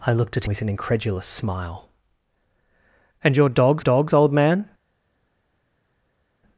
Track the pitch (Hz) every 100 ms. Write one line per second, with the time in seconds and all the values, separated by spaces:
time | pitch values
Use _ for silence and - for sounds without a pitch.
0 | - 117 117 - - 101 107 101 - 117
1 | 113 92 - - 110 92 87 85 - _
2 | _ _ _ _ _ _ _ _ _ _
3 | _ _ 160 135 143 123 127 151 - 127
4 | 151 151 147 147 147 185 208 _ _ _
5 | _ _ _ _ _ _ _ _ _ _
6 | _ _ _ _ _